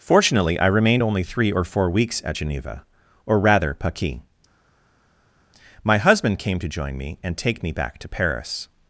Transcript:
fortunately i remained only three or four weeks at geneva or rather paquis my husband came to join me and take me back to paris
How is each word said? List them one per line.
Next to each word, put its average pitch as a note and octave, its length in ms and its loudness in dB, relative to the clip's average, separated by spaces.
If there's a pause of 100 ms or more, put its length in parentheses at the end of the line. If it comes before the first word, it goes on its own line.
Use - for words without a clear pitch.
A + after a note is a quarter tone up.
fortunately G#2 580 2
i F2 60 2
remained A2 380 4
only G#2+ 220 0
three G#2 300 -2
or F#2 140 0
four F#2+ 240 0
weeks A2 340 0
at D2+ 140 -6
geneva C2 480 -8 (440)
or A2 120 4
rather F#2+ 400 4
paquis D#2+ 400 -4 (1600)
my G#2+ 140 4
husband B2+ 400 2
came F#2 220 -4
to F2 100 -6
join C#2 300 -6
me C#2 240 -10
and F2 160 -6
take - 240 -4
me E2 100 -4
back C2+ 280 -6
to - 80 -16
paris - 600 -6 (220)